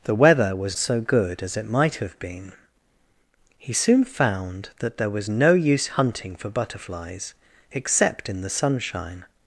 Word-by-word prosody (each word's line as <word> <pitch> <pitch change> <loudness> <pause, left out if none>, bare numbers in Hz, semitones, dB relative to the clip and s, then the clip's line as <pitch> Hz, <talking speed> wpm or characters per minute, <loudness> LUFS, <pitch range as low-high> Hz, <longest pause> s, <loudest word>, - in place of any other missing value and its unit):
The 110 - -1
weather 120 -7 +6
was 95 0 -5
so 120 -3 0
good 105 -7 0
as 95 +2 -6
it 110 0 -6
might 150 +6 +2
have 100 - -9
been. 95 0 -12 1.0
He 120 - -11
soon 245 - +5
found 95 - -3
that 115 - -6
there 110 -2 -2
was 105 0 -6
no 135 +11 +5
use 145 -6 +3
hunting 115 -8 -2
for - - -10
butterflies 90 +1 -8 0.4
except - - +1
in 95 -2 -7
the 95 - -8
sunshine. 90 - -3
105 Hz, 160 wpm, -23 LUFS, 95-135 Hz, 1.0 s, weather